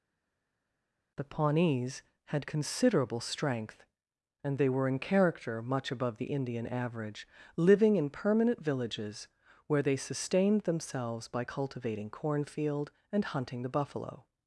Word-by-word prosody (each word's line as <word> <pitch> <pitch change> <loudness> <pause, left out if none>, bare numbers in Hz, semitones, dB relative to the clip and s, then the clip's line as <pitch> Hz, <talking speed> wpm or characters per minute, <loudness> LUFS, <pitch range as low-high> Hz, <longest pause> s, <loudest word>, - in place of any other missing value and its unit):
The 145 - -6
Pawnees 145 -3 +1 0.2
had 145 -2 -3
considerable 150 - +2
strength, 120 -5 -3 0.6
and 140 -1 -2
they 140 -2 +5
were 135 +1 +2
in 130 0 0
character 165 -10 +2
much 135 +3 -2
above 120 -4 -3
the 125 - -4
Indian 120 -5 -3
average, 115 -4 -6 0.3
living 205 +5 +8
in 145 -5 +1
permanent 220 +7 +2
villages, 120 - -4 0.4
where 145 -1 +3
they 140 -2 +2
sustained 185 +10 +2
themselves 130 - -3
by 120 0 -3
cultivating 120 -5 -5
cornfield 145 0 -2 0.2
and 205 0 +2
hunting 125 -6 -5
the 130 - -4
buffalo. 145 +1 -4
140 Hz, 125 wpm, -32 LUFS, 125-155 Hz, 0.6 s, living